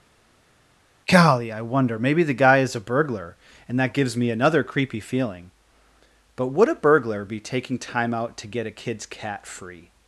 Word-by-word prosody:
Golly, 150 -11 +6
I 110 - -9
wonder, 120 0 -1
maybe 145 +9 +2
the 145 -5 -1
guy 130 +2 +7
is 130 -1 0
a 120 - -6
burglar, 120 - -3 0.3
and 120 +2 -3
that 130 -1 +1
gives 130 -4 -1
me 120 0 0
another 145 +8 +2
creepy 130 -5 -4
feeling. 100 -6 -5 0.8
But 125 - -3
would 160 - +4
a - - 0
burglar 115 - +2
be 110 +1 -9
taking 125 +2 -6
time 120 0 -3
out 115 0 -6
to 110 - -12
get 115 +2 -6
a 110 - -9
kid's 115 -4 -9
cat - - -11
free? 85 -2 -16
120 Hz, 180 wpm, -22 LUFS, 110-135 Hz, 0.8 s, guy